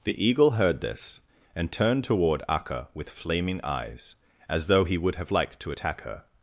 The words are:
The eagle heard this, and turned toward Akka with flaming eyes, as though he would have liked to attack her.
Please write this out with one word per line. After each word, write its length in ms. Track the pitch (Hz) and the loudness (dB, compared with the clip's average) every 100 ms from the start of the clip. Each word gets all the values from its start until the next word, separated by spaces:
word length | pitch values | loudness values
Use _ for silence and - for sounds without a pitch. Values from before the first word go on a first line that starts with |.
The 220 | - - | -4 0
eagle 260 | 107 127 147 | 2 6 4
heard 300 | 113 92 71 | 6 2 2
this, 400 | 57 - - - _ _ _ | -4 -6 -10 -12 _ _ _
and 160 | - 85 | -4 -4
turned 320 | - 110 135 | 2 2 2
toward 380 | 123 107 82 73 - | 2 2 4 2 0
Akka 380 | 78 - 64 62 | -4 -2 -8 -8
with 140 | 76 76 | -12 -12
flaming 520 | - 85 85 90 92 | -10 -2 -2 0 -4
eyes, 540 | - 65 57 58 - - _ _ - | -4 -6 -6 -10 -12 -12 _ _ -4
as 160 | 80 | -2
though 180 | 78 98 | 4 4
he 140 | 85 87 | 4 0
would 180 | 90 | 0
have 140 | 87 87 | -2 -2
liked 300 | 95 73 - | 0 0 -6
to 120 | 80 | -10
attack 320 | 71 82 - | -4 -4 -6
her. 220 | - 53 _ _ | -10 -12 _ _